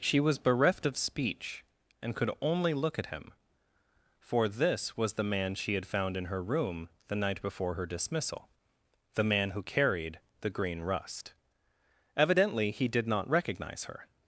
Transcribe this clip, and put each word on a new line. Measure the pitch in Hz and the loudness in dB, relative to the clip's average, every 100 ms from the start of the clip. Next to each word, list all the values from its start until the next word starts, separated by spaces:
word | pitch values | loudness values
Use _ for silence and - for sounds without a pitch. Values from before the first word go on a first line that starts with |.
She | - 143 | 4 4
was | 147 139 | 4 2
bereft | 127 123 147 - | 4 6 6 4
of | 147 131 | -2 -2
speech | - - 123 - - - _ _ _ _ | -4 -2 -2 -2 -10 -12 _ _ _ _
and | 117 | -6
could | - 110 - | 0 -2 0
only | 151 175 175 | 0 2 2
look | 143 156 - | 0 -2 -2
at | - | -6
him, | - - - _ _ _ _ _ _ _ _ | -8 -10 -20 _ _ _ _ _ _ _ _
for | - 120 110 | -2 2 2
this | 107 165 127 - - | 2 0 0 -4 -2
was | 110 | -2
the | - | 0
man | 104 101 95 | 0 0 0
she | 95 - | -2 -2
had | 101 | -2
found | - 101 95 92 | 0 -2 0 -2
in | |
her | 90 95 | -4 -4
room | 90 151 117 85 82 _ - | -2 -2 -2 -4 -10 _ -6
the | |
night | 104 101 98 | -2 -2 -2
before | 98 - 90 | -6 -2 -2
her | 85 | -2
dismissal | 87 85 - 160 - - - _ _ _ _ _ _ | -4 -6 -4 -4 -4 -8 -12 _ _ _ _ _ _
the | - | 0
man | 107 101 98 | 2 2 0
who | 95 | -4
carried | - - 139 90 80 80 _ _ | -2 2 2 0 -4 -10 _ _
the | 107 | -6
Green | 95 92 85 | -2 -2 -2
Rust. | 85 95 - - - _ _ _ _ _ _ _ _ | -2 -4 -4 -14 -14 _ _ _ _ _ _ _ _
Evidently | - 156 180 202 117 107 | 2 4 6 4 4 0
he | - 123 | 2 2
did | 120 113 | 2 2
not | 107 - | 0 2
recognize | 160 170 95 78 - | 0 0 -6 -8 -8
her. | - - - _ | -12 -14 -18 _